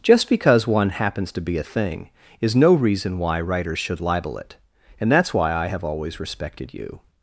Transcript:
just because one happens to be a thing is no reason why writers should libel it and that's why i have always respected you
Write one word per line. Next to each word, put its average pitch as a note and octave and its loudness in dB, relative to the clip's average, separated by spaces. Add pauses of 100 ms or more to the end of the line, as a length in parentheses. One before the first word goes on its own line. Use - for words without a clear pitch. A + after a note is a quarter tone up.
just A3+ 6
because B2 4
one G#2+ 2
happens G2+ -4
to F#2 -6
be E2+ -4
a C#2+ -6
thing F2 -6 (300)
is A2+ -2
no D3+ 6
reason G2+ 0
why E2 -2
writers E2+ -4
should E2+ -6
libel E2+ -4
it - -18 (440)
and A2 0
that's E3+ 4
why E2 0
i E2 -4
have F2+ -6
always D#2 -6
respected - -10
you - -12 (220)